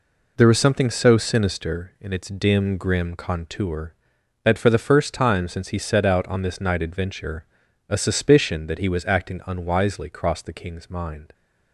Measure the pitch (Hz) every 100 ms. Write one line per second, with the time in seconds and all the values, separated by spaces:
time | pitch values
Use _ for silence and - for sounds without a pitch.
0 | _ _ _ - 117 113 139 135 127 -
1 | 123 113 - 117 98 - 82 85 90 _
2 | 101 92 - 98 101 101 98 95 95 90
3 | 85 87 - 87 85 - 98 78 80 _
4 | _ _ _ _ 113 110 120 113 - 143
5 | - - 127 95 87 95 92 101 - 107
6 | 98 92 - 95 92 - 95 87 82 85
7 | 92 - 78 82 _ _ _ _ _ 104
8 | - - - 147 - 82 78 80 95 90
9 | - 95 - 90 - 90 87 90 101 -
10 | 73 - 87 80 - 85 90 82 - 87
11 | 85 76 82 _ _ _ _